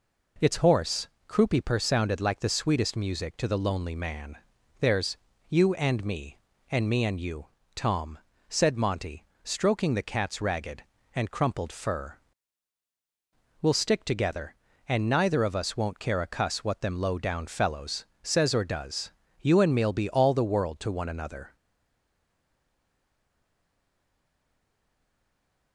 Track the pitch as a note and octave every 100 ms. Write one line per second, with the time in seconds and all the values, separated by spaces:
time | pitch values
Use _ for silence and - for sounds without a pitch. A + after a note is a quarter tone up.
0 | _ _ _ - D3+ - - C3 E2 -
1 | - _ - - A3 C#3+ - A#2 - B2
2 | G#2+ F#2+ G2+ G2 A#2 - - D3+ G2+ A2+
3 | G2+ F2 E2 - G#2+ G2+ G2 F#2+ F2 E2
4 | E2+ D2+ D2 D2 _ _ _ _ C3 G2
5 | F2+ - _ _ _ D#3 F#3+ F#3 C#3+ A#2+
6 | G2+ E2+ C#2 - _ _ _ C3 G#2+ B2
7 | A2+ F#2 F2 D#2 - _ _ - B2 F#2
8 | D#2 D#2 _ _ _ - D#3+ A#2 G#2+ F2+
9 | E2+ D2 _ _ - - F#3+ G#3+ F3 G#2+
10 | - A#2 G2 - G#2 E2+ D#2+ D2 - _
11 | _ - A#2+ - C#3 G#2 E2+ - - E2
12 | C2+ - _ _ _ _ _ _ _ _
13 | _ _ _ _ _ _ D#3 C#3+ - A3
14 | - A2 F#2+ E2 D#2 _ _ _ - A#2+
15 | A2 C#3 F#3+ D3+ G#2+ F#2 F2 - G#2+ -
16 | - F#2+ E2+ - F#2+ - G#2+ G2 G2 F2+
17 | F#2+ F2+ F#2 E2+ D#2+ - F#2+ D2+ C#2 -
18 | - _ - E3+ D3+ B2 F2+ E2 C#2 -
19 | - _ _ _ C3+ F3+ F#3 B2 A2 G2+
20 | G2+ C3 C3 C3 A2 G#2 F2 D#2 A2+ F2+
21 | E2+ E2 D#2 D2 C2+ _ _ _ _ _
22 | _ _ _ _ _ _ _ _ _ _
23 | _ _ _ _ _ _ _ _ _ _
24 | _ _ _ _ _ _ _ _ _ _
25 | _ _ _ _ _ _ _